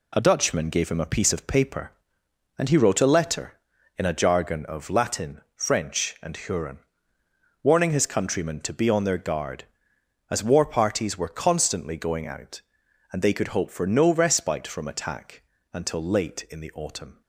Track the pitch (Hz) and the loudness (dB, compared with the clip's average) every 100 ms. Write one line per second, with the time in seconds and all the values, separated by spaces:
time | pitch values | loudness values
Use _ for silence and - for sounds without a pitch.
0 | _ 110 147 170 - 80 80 85 82 85 | _ 2 4 4 2 0 0 0 0 -2
1 | 78 - 101 90 - 135 135 80 71 _ | 0 2 2 0 0 0 2 -4 -10 _
2 | _ _ _ _ _ - 127 160 107 95 | _ _ _ _ _ -6 2 6 6 6
3 | 135 165 165 - 64 _ _ _ _ - | 4 4 2 -6 -8 _ _ _ _ -2
4 | 92 80 95 87 85 80 69 78 - 101 | -2 2 4 4 2 -6 -6 -10 0 0
5 | 120 - 78 71 _ _ - 120 73 - | 0 -4 -8 -12 _ _ 0 0 0 -6
6 | - - 80 78 - 92 73 67 _ _ | -6 -8 -12 -12 -6 -6 -6 -12 _ _
7 | _ _ _ _ _ _ 131 165 170 147 | _ _ _ _ _ _ 2 4 4 0
8 | - - 92 - 80 76 - 78 113 107 | 0 -2 -2 -4 -4 -6 -10 -2 2 2
9 | 98 90 92 78 71 65 - _ _ _ | 0 -2 -4 -6 -6 -12 -18 _ _ _
10 | _ _ _ 98 107 143 147 123 107 - | _ _ _ -4 4 4 4 2 0 0
11 | 107 - 85 - 180 170 - 92 73 80 | -6 -4 -6 0 0 2 0 -2 -6 -6
12 | 82 82 78 67 - - _ _ _ _ | -4 -4 -6 -12 -14 -18 _ _ _ _
13 | _ 92 101 98 107 101 85 - 90 117 | _ 0 2 2 0 0 -2 -2 0 4
14 | 165 160 165 - - 76 - - 76 - | 4 4 2 2 0 -4 -6 -8 -8 -8
15 | - 69 - - _ _ _ 90 87 85 | -8 -10 -12 -20 _ _ _ -10 -6 -4
16 | 82 101 82 - - 80 78 - 76 - | 0 0 0 -8 -14 -12 -12 -10 -10 -12
17 | 67 - | -16 -20